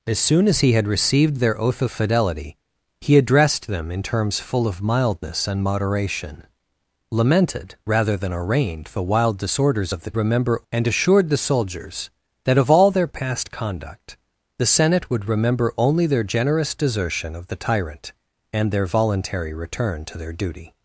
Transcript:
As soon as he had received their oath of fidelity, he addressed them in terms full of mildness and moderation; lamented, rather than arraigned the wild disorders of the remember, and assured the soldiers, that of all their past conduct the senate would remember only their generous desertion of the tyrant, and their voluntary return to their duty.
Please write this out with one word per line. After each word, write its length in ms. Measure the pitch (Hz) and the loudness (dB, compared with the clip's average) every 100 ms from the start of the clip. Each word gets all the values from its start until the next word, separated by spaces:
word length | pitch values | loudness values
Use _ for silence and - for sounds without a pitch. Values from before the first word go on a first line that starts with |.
| - | -4
As 100 | 107 | -2
soon 300 | - 160 208 | 2 4 4
as 140 | - | 4
he 100 | 135 | 4
had 160 | 113 104 | 4 2
received 500 | 101 - 139 156 135 | 0 2 2 2 2
their 220 | 120 107 | 0 0
oath 180 | 117 - | -2 -2
of 120 | 127 | -6
fidelity, 640 | - 107 117 101 78 76 - _ _ _ _ | -2 0 2 0 -4 -10 -16 _ _ _ _
he 160 | - 143 | 4 6
addressed 500 | 117 139 151 - - | 6 4 4 0 -6
them 240 | 90 80 | -6 -4
in 100 | 90 | -6
terms 380 | 95 113 104 - | -2 0 0 -4
full 280 | - 127 113 | -4 -2 0
of 140 | 90 | -2
mildness 680 | 104 120 123 101 - - - | -2 0 0 -2 -6 -6 -4
and 140 | 98 | -2
moderation; 840 | 98 98 98 101 98 - 76 71 - _ _ _ _ _ _ | 0 0 0 0 -2 -6 -8 -14 -18 _ _ _ _ _ _
lamented, 640 | 113 117 180 185 - - - | 0 2 4 2 -2 -12 -12
rather 320 | - 110 107 101 | -2 0 2 -2
than 160 | 95 | -2
arraigned 540 | 87 87 127 110 80 78 | -4 0 0 0 -6 -8
the 160 | 104 | -6
wild 340 | 90 107 117 101 | 0 2 2 -2
disorders 560 | 98 - 143 110 92 | -4 0 0 0 -2
of 120 | 90 | -4
the 80 | - 107 | -4 -2
remember, 460 | 107 120 120 113 _ | 0 0 0 -2 _
and 160 | 117 117 | -2 0
assured 400 | - - 196 165 | 0 4 4 4
the 80 | 147 | -2
soldiers, 720 | - 135 101 87 - - - _ _ _ | 0 0 0 -6 -12 -14 -14 _ _ _
that 120 | - 131 | 2 4
of 140 | 123 | 6
all 200 | 160 196 | 6 6
their 180 | 190 170 | 4 -2
past 420 | - 131 151 - | -4 -6 -6 -8
conduct 680 | - 110 90 - - - - _ _ _ - | -6 -6 -6 -10 -16 -20 -20 _ _ _ -2
the 80 | |
senate 460 | 123 - 156 180 - | 0 4 4 2 0
would 180 | 120 101 | -4 0
remember 460 | 107 113 123 117 - | 0 2 2 0 2
only 300 | 123 160 170 | 2 2 2
their 180 | 127 | 0
generous 500 | 101 117 131 160 147 | 0 0 0 0 -2
desertion 640 | - 143 107 87 - - 85 | -2 -2 0 -2 -4 -6 -10
of 120 | 87 | -10
the 80 | 101 | -8
tyrant, 580 | - 110 82 73 - _ _ _ _ | -2 -2 -2 -10 -18 _ _ _ _
and 180 | 107 107 | -2 0
their 140 | 98 92 | 0 0
voluntary 640 | 110 113 98 - 95 80 | 0 2 0 -4 -6 -6
return 540 | 80 82 - 117 80 78 | -8 -8 -4 -4 -4 -10
to 100 | 82 | -10
their 160 | 80 | -10
duty. 400 | 82 92 - 82 _ | -6 -6 -6 -16 _